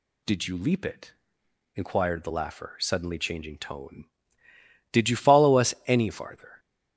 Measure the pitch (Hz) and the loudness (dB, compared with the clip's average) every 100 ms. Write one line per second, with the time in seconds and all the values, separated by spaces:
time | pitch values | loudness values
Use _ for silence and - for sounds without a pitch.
0 | _ _ - 98 - 90 110 185 - - | _ _ -4 -4 -4 -4 -4 -4 -6 -12
1 | - _ _ _ _ _ _ - 92 101 | -20 _ _ _ _ _ _ -12 -4 -2
2 | 90 82 80 80 76 - - - - 92 | -2 -4 -8 -8 -8 -12 -18 -10 -6 -4
3 | 87 85 - 85 78 73 - 71 67 - | -6 -8 -8 -8 -12 -16 -14 -14 -14 -18
4 | - _ _ _ _ _ _ _ _ 117 | -20 _ _ _ _ _ _ _ _ 0
5 | 110 120 - 143 147 131 120 - - 123 | 0 2 6 8 8 6 2 -4 0 0
6 | 107 - - - - - _ _ _ | 0 -6 -16 -16 -20 -20 _ _ _